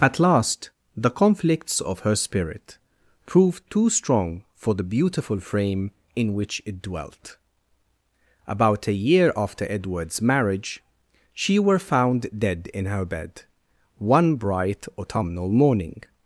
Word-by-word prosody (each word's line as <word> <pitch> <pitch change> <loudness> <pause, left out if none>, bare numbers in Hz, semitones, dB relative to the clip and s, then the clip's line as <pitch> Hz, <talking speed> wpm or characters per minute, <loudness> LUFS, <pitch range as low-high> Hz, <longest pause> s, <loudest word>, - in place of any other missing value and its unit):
At 135 +2 +4
last, 170 -10 +3 0.3
the 120 +3 +2
conflicts 175 -2 +2
of 95 -1 -6
her 105 +1 +1
spirit 100 -6 -4 0.5
proved 180 -1 +3
too 225 +2 +2
strong 110 - +1
for 110 - -1
the 100 0 -4
beautiful 120 - -1
frame 100 +1 -3 0.2
in 115 -3 -1
which 105 +1 -4
it 100 -3 -10
dwelt. 90 -7 -11 1.1
About 105 0 +1
a 105 - +1
year 165 - +4
after 100 -1 -4
Edward's 90 -5 -5
marriage, 110 -5 0 0.5
she 200 +1 +2
were 200 -2 +4
found 125 -4 +1
dead 90 -5 -3
in 95 -1 -5
her 100 -1 -3
bed, 85 -1 -10 0.6
one 145 +9 +4
bright 100 -3 -3
autumnal 90 +2 -4
morning. 115 - +2
105 Hz, 130 wpm, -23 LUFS, 95-140 Hz, 1.1 s, At